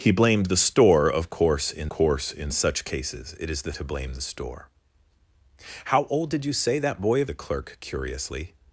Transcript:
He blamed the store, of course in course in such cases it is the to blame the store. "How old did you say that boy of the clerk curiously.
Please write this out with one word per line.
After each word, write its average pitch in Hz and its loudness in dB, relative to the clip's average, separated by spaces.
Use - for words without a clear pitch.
He - 4
blamed 104 4
the 90 2
store, 85 6
of 80 -2
course 78 0
in 78 -6
course 76 0
in 73 -8
such 76 -2
cases 67 -8
it 80 -6
is 76 -6
the 80 -6
to 73 -8
blame 67 -6
the 65 -10
store. - -12
"How 143 2
old 151 -2
did 147 -2
you 143 -2
say 127 0
that 143 -2
boy 110 2
of 139 -2
the 73 -8
clerk - -8
curiously. 67 -8